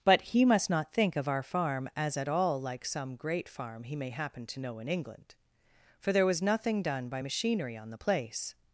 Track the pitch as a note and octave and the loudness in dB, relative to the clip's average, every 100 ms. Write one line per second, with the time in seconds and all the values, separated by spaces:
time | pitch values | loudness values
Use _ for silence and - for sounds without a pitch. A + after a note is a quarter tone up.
0 | - F#3 - A#3 B3+ G#3 - E3 D#3 - | 6 4 6 6 8 6 4 0 2 2
1 | G3+ D3 C3+ C3+ B2+ F3+ E3 C3+ C3 - | 2 2 0 -2 0 -2 0 -2 -4 -4
2 | D3+ C#3 C#3 D#3+ F#3 C3+ C3 B2+ - D3+ | -2 -2 0 2 2 0 -4 -6 -6 -6
3 | C3 B2 D3+ F3 - - A#2+ A2+ A#2+ D3 | -6 -6 -4 -4 -6 -10 -10 -10 -8 -6
4 | C3 A#2+ D3 - A2+ - C3 A2 A#2+ F3+ | -6 -6 -8 -8 -10 -8 -8 -6 -4 -4
5 | B2 G2+ - - _ _ _ _ _ _ | -4 -12 -20 -20 _ _ _ _ _ _
6 | - G3 F#3 E3 G3 A3 A#3 G#3+ E3+ C3+ | 0 4 4 2 0 0 0 -2 -2 -4
7 | B2 C3 C#3 - A3+ A3 C3 A2+ A2 A2+ | -4 -6 -6 -2 0 0 -2 -8 -12 -6
8 | - F3+ A#2 - - - _ | 0 0 -2 -10 -12 -14 _